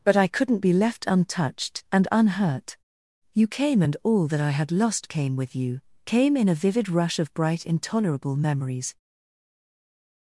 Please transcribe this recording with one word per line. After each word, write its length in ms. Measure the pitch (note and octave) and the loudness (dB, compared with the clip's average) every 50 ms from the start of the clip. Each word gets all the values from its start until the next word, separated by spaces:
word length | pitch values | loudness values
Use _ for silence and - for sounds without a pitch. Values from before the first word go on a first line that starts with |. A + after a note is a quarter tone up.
| _ | _
"But 140 | G3+ G3 | 4 4
I 100 | G3+ F#3+ | 4 2
couldn't 320 | F3+ - - C4+ - B3 F#3+ | 2 0 -2 0 0 0 0
be 140 | G3 F#3 F3 | 2 2 4
left 320 | F3+ G#3 A#3 A3+ - - | 4 2 0 -2 -4 -2
untouched 760 | G3 F#3+ F#3 E3+ - - - D#3 B2 - - - - _ - _ _ | 2 2 2 2 0 -2 -2 -2 -2 -4 -6 -10 -10 _ -14 _ _
and 160 | - F#3+ F#3 - | 2 2 2 2
unhurt. 640 | - A3 A3+ G#3 F3 F#3+ G#3 E3 C3+ B2 _ - - _ _ _ _ _ _ _ _ _ _ _ _ | 2 2 2 2 2 0 0 0 0 -4 _ -12 -20 _ _ _ _ _ _ _ _ _ _ _ _
You 140 | G#3+ A3 | 0 0
came 360 | G#3+ - - C#4 D4 C#4+ G#3 | 0 0 -2 -2 2 2 2
and 160 | E3 D3 D3 - | 2 2 0 -2
all 260 | _ A3+ A3+ G#3 E3 | _ 0 2 2 2
that 120 | D3 D#3 D3 | 0 0 0
I 120 | D3 D3 | 0 0
had 200 | C#3 D3 D#3+ D3 | 0 -2 -2 -2
lost 380 | E3+ F#3 A3+ A3+ G3 - - _ | 0 0 0 0 -2 -4 -8 _
came 260 | - D#3 C#3+ C3+ C3 | -4 -4 -2 -2 -2
with 180 | C3 C3 B2+ - | -4 -6 -6 -6
you, 280 | C3 B2+ B2 B2 C3+ _ - - - _ | -6 -4 -4 -6 -8 _ -18 -20 -20 _
came 300 | - A3 A#3+ C4 D4 C#4+ | -2 0 2 2 2 2
in 100 | C4+ A3 | 2 2
a 120 | F#3+ E3+ D3+ | 2 2 2
vivid 280 | F#3 G3 F#3+ A#3+ G#3+ | 0 0 0 0 -2
rush 320 | F#3+ E3+ F3 E3+ E3+ - - | 0 0 0 0 0 -2 -4
of 140 | E3 - _ | -4 -4 _
bright 320 | - D#3+ D#3+ E3 E3 - | -2 -2 -2 -2 -4 -2
intolerable 720 | E3 E3 D#3 - - G#3+ A3+ G#3+ F3 D3 B2+ - C#3 C3+ | -4 -4 -4 -2 -4 -2 -2 0 -2 -2 -4 -4 -4 -2
memories." 600 | C#3+ D3+ D3+ D3 C#3 C3+ C3 B2+ B2+ B2 - - _ _ _ _ _ _ _ _ _ _ _ _ _ _ _ _ _ _ _ _ _ _ _ _ _ | -2 0 -2 -2 -2 -4 -6 -6 -8 -8 -12 -14 _ _ _ _ _ _ _ _ _ _ _ _ _ _ _ _ _ _ _ _ _ _ _ _ _